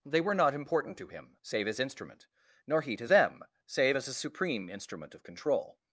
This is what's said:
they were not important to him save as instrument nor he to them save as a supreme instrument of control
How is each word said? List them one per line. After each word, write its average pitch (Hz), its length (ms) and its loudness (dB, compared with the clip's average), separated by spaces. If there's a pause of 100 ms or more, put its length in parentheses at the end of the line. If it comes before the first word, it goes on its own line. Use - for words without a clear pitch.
they 151 180 2
were 185 140 0
not 156 180 6
important 147 440 -2
to 87 100 -12
him 73 340 -14
save 104 260 -2
as 110 120 -4
instrument - 480 -6 (380)
nor 156 160 2
he 131 140 -4
to 117 120 -8
them 170 360 6 (220)
save 135 320 2
as 131 120 -2
a 131 60 -8
supreme 139 560 -4
instrument 87 460 -12
of - 80 -20
control - 560 -2 (140)